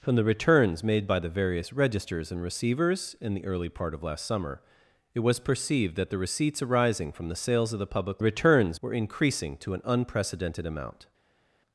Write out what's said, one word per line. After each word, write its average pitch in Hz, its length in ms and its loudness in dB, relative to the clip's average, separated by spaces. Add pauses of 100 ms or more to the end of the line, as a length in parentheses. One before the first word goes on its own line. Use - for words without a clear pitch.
From 131 140 2
the 113 80 4
returns 107 600 4
made 107 220 2
by 95 140 2
the 85 100 -4
various 90 420 -2
registers 104 600 -2
and 87 100 -6
receivers 135 800 -2
in 104 140 -2
the 92 100 -8
early 87 240 -2
part 82 240 -6
of 76 80 -10
last 78 240 -6
summer 87 380 -4 (500)
it 120 60 -2
was 120 200 2
perceived 123 560 0
that 92 140 0
the 104 80 -2
receipts 147 420 -2
arising 120 520 2
from 85 180 -8
the 85 60 -4
sales 117 360 0
of 113 60 -4
the 98 80 -2
public 98 380 -4
returns 110 600 4
were 113 140 -6
increasing 110 640 -2
to 98 160 -6
an - 100 -6
unprecedented 98 840 -2
amount. 71 420 -8 (680)